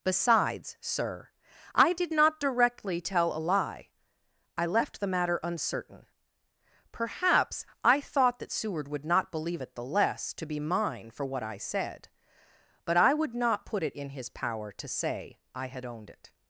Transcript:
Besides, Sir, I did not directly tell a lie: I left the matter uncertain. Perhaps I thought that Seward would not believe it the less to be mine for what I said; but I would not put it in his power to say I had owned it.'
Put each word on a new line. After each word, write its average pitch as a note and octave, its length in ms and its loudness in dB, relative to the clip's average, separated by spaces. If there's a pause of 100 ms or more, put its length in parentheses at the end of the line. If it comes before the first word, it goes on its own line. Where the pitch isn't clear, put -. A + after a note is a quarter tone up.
Besides, F3+ 760 2
Sir, G2+ 480 -4 (460)
I D#4 180 6
did E4+ 180 -2
not D#4 280 4
directly A#3+ 640 2
tell E3+ 340 2
a - 40 -2
lie: D#3+ 520 -2 (680)
I E3+ 80 0
left G#3+ 360 0
the G3+ 60 0
matter F3+ 360 0
uncertain. - 640 -6 (840)
Perhaps A#3 720 0 (180)
I C4+ 180 4
thought B3+ 380 2
that - 120 -8
Seward E3+ 360 -4
would C#3+ 180 -4
not F3 260 2
believe D#3+ 320 -4
it B2+ 140 -8
the A#2+ 100 -6
less C#3+ 500 -2
to - 120 -8
be D3 140 -4
mine D3 500 -2
for - 160 -6
what C3 160 -4
I A2 160 -6
said; C3+ 500 -6 (760)
but E3+ 120 0
I G#3 180 6
would D4 200 0
not A#3+ 320 0
put G3 160 -2
it D#3 120 -2
in C#3+ 160 -6
his C3+ 180 -8
power A2 440 -4
to - 160 -12
say A2 500 -4 (160)
I C3 140 -6
had B2+ 180 -8
owned A2+ 240 -10
it.' - 220 -20 (180)